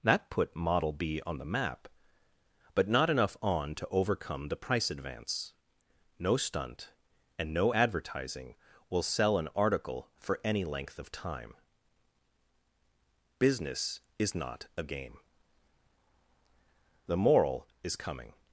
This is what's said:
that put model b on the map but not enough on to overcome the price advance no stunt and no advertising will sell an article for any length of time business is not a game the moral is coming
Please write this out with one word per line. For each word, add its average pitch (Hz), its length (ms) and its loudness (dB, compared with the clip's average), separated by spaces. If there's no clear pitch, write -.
that 107 260 4
put - 260 0
model 82 380 2
b 78 320 -2
on 82 120 -4
the 65 80 -8
map 87 420 -4
but 95 120 4
not 131 220 4
enough 123 320 2
on 78 340 0
to - 160 -6
overcome 90 560 0
the 76 80 -2
price - 340 -2
advance 67 640 -8
no 95 200 2
stunt - 520 -6
and 80 160 -4
no 98 200 4
advertising 76 840 -2
will 90 140 2
sell 107 340 2
an 80 180 0
article 92 540 0
for - 240 -2
any 104 220 0
length 71 340 -6
of - 120 -14
time 62 420 -8
business 104 640 0
is 104 180 0
not 64 320 -6
a 87 60 -4
game 67 340 -8
the 85 100 2
moral 92 500 4
is 90 120 -4
coming 62 380 -10